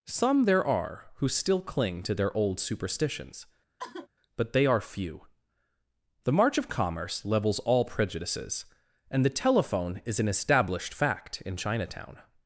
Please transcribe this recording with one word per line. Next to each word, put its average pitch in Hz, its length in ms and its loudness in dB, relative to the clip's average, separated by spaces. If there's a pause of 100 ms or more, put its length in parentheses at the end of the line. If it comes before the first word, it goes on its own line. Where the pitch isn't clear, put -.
Some 269 380 2
there 190 220 4
are 95 400 -2 (100)
who 135 140 0
still 190 320 0
cling 95 420 -2
to 104 120 -2
their 98 200 0
old 104 240 0
superstitions, - 880 -4 (920)
but 117 160 -2
they 139 140 4
are 120 140 4
few. 82 420 -8 (1000)
The 127 80 2
march 240 260 4
of 277 120 -2
commerce 87 560 -2
levels 104 340 2
all 120 260 4
prejudices, - 800 -4 (440)
and 135 160 2
the 135 40 4
telephone 107 760 0
is 117 140 -2
an 107 80 2
established 98 680 0
fact - 480 -4
in 92 160 -6
Chinatown. - 640 -6 (240)